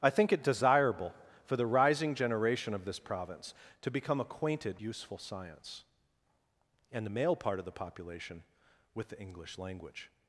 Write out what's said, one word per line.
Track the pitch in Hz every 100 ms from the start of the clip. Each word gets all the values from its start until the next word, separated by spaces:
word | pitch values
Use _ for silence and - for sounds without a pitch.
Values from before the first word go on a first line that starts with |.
I | 139
think | 170 214
it | 170
desirable | 139 120 131 143 139 98 87 - - -
for | -
the | 127
rising | 120 127 139 147 156
generation | 135 120 113 113 123 -
of | 101
this | 92 95
Province, | - 95 87 85 - - - -
to | -
become | 131 - 143
acquainted | 120 - 156 151 107 90
useful | 107 113 - 98
science; | - 98 90 76 - - - _ _ _ _ _ _ _ _ _ _
and | 120 107
the |
male | 107 156 165
part | 107 95
of |
the | 92
population, | - 90 - 87 85 - 85 - _ _ _ _ 113
with | 107
the | 107
English | 98 87 80 -
language. | 92 92 80 - - _